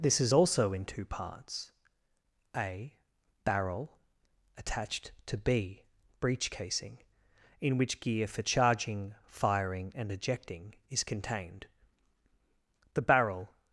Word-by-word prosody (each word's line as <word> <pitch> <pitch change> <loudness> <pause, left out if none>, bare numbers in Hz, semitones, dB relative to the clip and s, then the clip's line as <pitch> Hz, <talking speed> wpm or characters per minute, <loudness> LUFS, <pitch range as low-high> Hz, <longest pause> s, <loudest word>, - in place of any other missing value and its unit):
This 140 +1 +6
is 130 -1 +4
also 165 - +6
in 95 0 -4
two 100 0 -8
parts: - - -8 0.8
A, 100 +9 -5 0.5
barrel, 95 -3 -1 0.6
attached - - -5 0.2
to - - -3
B, 105 -1 0 0.3
breech 125 -1 +1
casing, - - -4 0.6
in 135 -3 +2
which 130 -1 +1
gear 110 -3 -1
for 110 +1 -5
charging, 110 -4 +3
firing, 95 -1 0
and 115 -4 -5
ejecting 105 -2 -5
is 130 -4 +2
contained. 100 -4 -6 1.3
The - - +1
barrel 105 -8 +5
105 Hz, 110 wpm, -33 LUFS, 95-125 Hz, 1.3 s, This